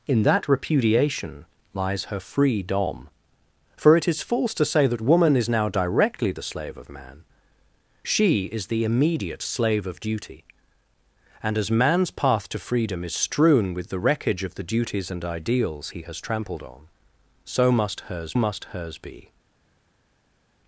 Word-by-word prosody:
In 120 Hz, -7 st, +3 dB
that -, -, +3 dB
repudiation 135 Hz, -1 st, +1 dB, 0.3 s
lies 95 Hz, 0 st, -3 dB
her 100 Hz, -, -6 dB
free 120 Hz, 0 st, 0 dB
dom; 95 Hz, +1 st, -3 dB, 0.7 s
for 155 Hz, +1 st, +7 dB
it 170 Hz, -, +1 dB
is 160 Hz, -3 st, 0 dB
false 240 Hz, -1 st, -1 dB
to 150 Hz, -, +2 dB
say 150 Hz, -1 st, +4 dB
that 120 Hz, -2 st, -2 dB
Woman 155 Hz, +5 st, +5 dB
is 120 Hz, -3 st, +1 dB
now 110 Hz, -2 st, +1 dB
directly 90 Hz, -4 st, +1 dB
the -, -, -10 dB
slave -, -, -7 dB
of -, -, -17 dB
Man: 70 Hz, +2 st, -16 dB, 0.8 s
she 170 Hz, -, +2 dB
is 105 Hz, -1 st, -6 dB
the 115 Hz, +2 st, -1 dB
immediate 140 Hz, +9 st, 0 dB
slave 110 Hz, -5 st, 0 dB
of 90 Hz, -4 st, -8 dB
duty; 110 Hz, -1 st, -6 dB, 1.0 s
and 110 Hz, 0 st, -1 dB
as 105 Hz, -1 st, -1 dB
man's 145 Hz, +11 st, +3 dB
path 115 Hz, -10 st, 0 dB
to -, -, -5 dB
freedom 110 Hz, -8 st, -3 dB
is 85 Hz, -, -6 dB
strewn 135 Hz, -, +3 dB
with 90 Hz, -1 st, -7 dB
the 95 Hz, -, -4 dB
wreckage 100 Hz, -5 st, 0 dB
of 95 Hz, -1 st, -7 dB
the 100 Hz, -, -7 dB
duties 105 Hz, -1 st, -3 dB
and 90 Hz, -2 st, -7 dB
ideals 85 Hz, -, -2 dB
he 85 Hz, -, -10 dB
has 85 Hz, 0 st, -10 dB
trampled 110 Hz, -1 st, -5 dB
on, 65 Hz, +5 st, -17 dB, 0.6 s
so 125 Hz, 0 st, +2 dB
must 110 Hz, -5 st, +1 dB
hers 85 Hz, -3 st, -8 dB
must 110 Hz, -5 st, -1 dB
hers 85 Hz, -3 st, -8 dB
be. -, -, -16 dB
110 Hz, 160 wpm, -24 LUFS, 95-130 Hz, 1.0 s, for